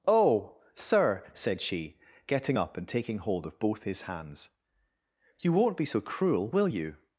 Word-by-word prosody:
"Oh! 115 - +5 0.2
sir," - - +3
said - - +1
she, 80 -4 -3 0.3
getting - - +1
up - - -2
and 90 -1 -8
taking 115 -1 -2
hold 90 -3 -3
of 80 - -13
both 110 0 -1
his 100 -2 0
hands, 75 -5 -7 0.9
"you 175 -1 +2
won't 210 0 +3
be 160 - -1
so 145 - +1
cruel, 190 -1 0
will 200 +1 +2
you? 80 - -4
105 Hz, 165 wpm, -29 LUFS, -, 0.9 s, Oh